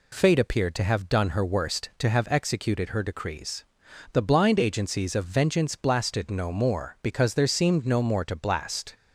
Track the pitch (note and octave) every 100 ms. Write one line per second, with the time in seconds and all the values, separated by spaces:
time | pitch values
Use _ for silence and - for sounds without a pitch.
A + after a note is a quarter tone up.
0 | _ - F#3+ D#3 - A#2 F2+ E2 F#2+ A2
1 | F#2 A2+ G2 F#2 F#2 G2 D#2 - - _
2 | B2 A#2+ A2+ D3 - A2+ - G2+ F#2 A2+
3 | G2 - F2+ D2+ - - _ _ - -
4 | - B2+ G#2 D3 G#3 G#3 A#2 G#2 G2+ -
5 | F#2 G#2+ F2+ A2+ D3+ E3+ D#3 - C3+ B2
6 | - - - F#2+ F2 F#2 B2 F2+ B1+ -
7 | A2+ - B2 - C#3 - F3 F3 B2 A#2+
8 | A#2+ G#2 E2+ E2+ G#2 E2+ - - - -
9 | _